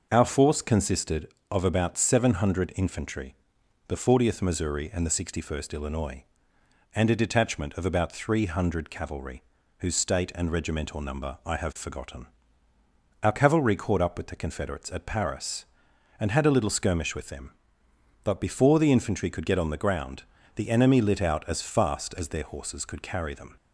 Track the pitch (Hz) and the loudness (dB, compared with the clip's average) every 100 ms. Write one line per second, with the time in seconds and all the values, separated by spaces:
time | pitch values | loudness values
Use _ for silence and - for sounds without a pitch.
0 | _ 113 120 - 139 - - 107 95 95 | _ 4 4 6 6 4 2 2 4 -2
1 | - 78 - _ _ 98 90 90 87 - | 0 -4 -4 _ _ 0 2 2 0 0
2 | - 127 127 90 104 90 90 - 92 - | 2 4 4 2 2 2 -2 -2 -2 -2
3 | 73 - 65 - _ _ _ _ - 92 | -8 -10 -12 -16 _ _ _ _ -8 -2
4 | - 127 117 - 92 82 78 73 76 87 | 2 4 4 0 -2 0 -2 -4 -6 -4
5 | 82 - 92 - - 73 - 78 73 80 | -2 -2 -4 -8 -6 -8 -6 -8 -6 -4
6 | 76 67 _ _ _ _ _ _ _ 107 | -6 -10 _ _ _ _ _ _ _ 0
7 | 110 110 117 117 113 - 73 - 87 87 | 2 2 2 2 0 -2 -6 -4 -2 0
8 | 82 - - 110 101 85 87 82 76 - | -2 -6 -2 0 0 0 0 -2 -8 -10
9 | 73 71 67 62 _ _ _ _ 90 - | -8 -8 -10 -14 _ _ _ _ -2 -2
10 | - 92 90 78 87 82 78 78 76 76 | 0 0 0 -2 -2 -2 -2 -4 -4 -8
11 | 69 69 69 - 85 82 80 - - 71 | -8 -8 -8 -10 -6 -4 -4 -8 -10 -10
12 | 65 69 - _ _ _ _ _ _ _ | -12 -16 -18 _ _ _ _ _ _ _
13 | _ _ 110 - 143 165 127 98 - 95 | _ _ 0 4 4 6 2 0 0 2
14 | 87 - - - 82 - 73 71 - 87 | 2 -2 -12 -8 -8 -6 -8 -8 -10 -10
15 | - 110 87 67 - - - _ _ _ | -6 -2 -2 -4 -10 -10 -14 _ _ _
16 | _ _ 107 127 151 131 107 - 101 85 | _ _ 0 4 4 4 2 0 2 0
17 | 76 69 - 71 65 _ _ _ _ _ | -2 -8 -10 -14 -16 _ _ _ _ _
18 | _ _ - 95 95 - 131 156 156 123 | _ _ -4 -2 -4 4 6 8 6 4
19 | 117 92 90 - 80 92 80 73 104 90 | 2 -2 -2 -4 0 0 0 0 0 0
20 | 65 - - _ _ - 107 117 127 131 | -4 -12 -18 _ _ -8 0 4 6 6
21 | 104 95 87 76 - 80 - - 87 73 | 4 2 0 -2 -4 -6 -2 0 2 -2
22 | - - 82 80 71 73 - 73 - 78 | -8 -8 -6 -6 -8 -10 -10 -10 -10 -10
23 | - 92 78 69 64 - _ | -8 -6 -6 -8 -14 -20 _